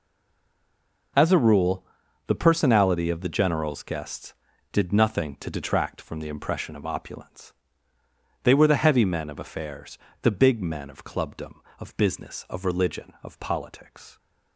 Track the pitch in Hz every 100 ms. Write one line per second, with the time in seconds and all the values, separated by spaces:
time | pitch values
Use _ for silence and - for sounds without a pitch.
0 | _ _ _ _ _ _ _ _ _ _
1 | _ 135 165 175 117 104 90 95 _ _
2 | _ _ - 104 165 165 139 110 98 87
3 | 85 85 90 80 92 80 78 73 - 78
4 | 76 - - _ _ _ _ - 90 101
5 | 110 - 78 69 - 80 - 95 73 -
6 | - 80 76 76 - 78 - 73 80 78
7 | - - - - - _ _ _ _ _
8 | _ _ _ _ 123 139 151 139 156 131
9 | 98 85 76 73 78 - 78 71 73 -
10 | _ _ 113 98 131 117 87 76 69 -
11 | - 92 78 - 73 - _ _ - -
12 | 101 - - - - 90 92 87 90 -
13 | - _ - - - 85 - - - -
14 | - _ _ _ _